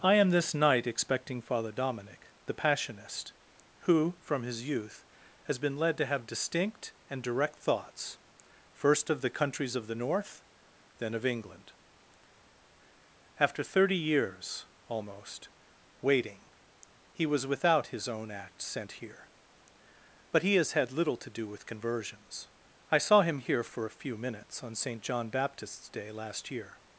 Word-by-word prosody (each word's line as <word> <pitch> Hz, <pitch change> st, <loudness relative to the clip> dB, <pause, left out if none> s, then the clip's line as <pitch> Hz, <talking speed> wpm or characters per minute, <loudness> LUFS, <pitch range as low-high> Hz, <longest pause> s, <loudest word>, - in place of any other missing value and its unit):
I 190 Hz, +2 st, +8 dB
am 200 Hz, -3 st, +8 dB
this 175 Hz, -2 st, +4 dB
night 145 Hz, -5 st, +6 dB
expecting 130 Hz, +1 st, -1 dB
Father 115 Hz, -2 st, -2 dB
Dominic, 115 Hz, -4 st, -5 dB, 0.2 s
the -, -, -3 dB
Passionist, -, -, -1 dB, 0.5 s
who, 170 Hz, 0 st, +4 dB
from 145 Hz, -6 st, -2 dB
his 120 Hz, +1 st, -5 dB
youth, 110 Hz, -8 st, -4 dB, 0.4 s
has 140 Hz, -4 st, -2 dB
been 140 Hz, 0 st, -1 dB
led 165 Hz, +1 st, +3 dB
to -, -, +1 dB
have 135 Hz, -3 st, -1 dB
distinct 185 Hz, -, -2 dB
and 135 Hz, -2 st, -6 dB
direct 135 Hz, +5 st, 0 dB
thoughts, -, -, -2 dB, 0.5 s
first 150 Hz, +2 st, +4 dB
of 145 Hz, -5 st, 0 dB
the 130 Hz, -, +1 dB
countries 135 Hz, -1 st, -1 dB
of 125 Hz, -3 st, -2 dB
the 115 Hz, -, -5 dB
North, 155 Hz, -, -2 dB, 0.5 s
then 115 Hz, -1 st, -4 dB
of 115 Hz, -, -3 dB
England. 115 Hz, -7 st, -4 dB, 1.6 s
After -, -, +3 dB
thirty 195 Hz, 0 st, +4 dB
years' 145 Hz, -, 0 dB, 0.2 s
(almost) 105 Hz, -3 st, -8 dB, 0.5 s
waiting, 120 Hz, -7 st, +2 dB, 0.7 s
he 160 Hz, -, 0 dB
was 145 Hz, -3 st, +1 dB
without 155 Hz, +3 st, +3 dB
his -, -, -3 dB
own 110 Hz, -2 st, -6 dB
act 100 Hz, -1 st, -12 dB
sent -, -, -5 dB
here. -, -, -14 dB, 1.0 s
But -, -, +6 dB
he 195 Hz, +2 st, +5 dB
has 165 Hz, -6 st, +4 dB
had 125 Hz, -, +2 dB
little 150 Hz, -1 st, +1 dB
to -, -, -12 dB
do 115 Hz, -, -6 dB
with 105 Hz, 0 st, -12 dB
conversions. 115 Hz, -1 st, -6 dB, 0.4 s
I 155 Hz, -, +7 dB
saw 210 Hz, +6 st, +8 dB
him 165 Hz, -5 st, +1 dB
here 120 Hz, -2 st, +1 dB
for 115 Hz, -1 st, -6 dB
a 110 Hz, -, -11 dB
few 125 Hz, -6 st, -5 dB
minutes 115 Hz, -1 st, -7 dB
on 115 Hz, -2 st, -9 dB
Saint 115 Hz, -1 st, -2 dB
John 120 Hz, 0 st, -2 dB
Baptist's 135 Hz, +3 st, -3 dB
day 105 Hz, -, -8 dB
last 110 Hz, -1 st, -7 dB
year. -, -, -9 dB
130 Hz, 155 wpm, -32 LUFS, 115-150 Hz, 1.6 s, I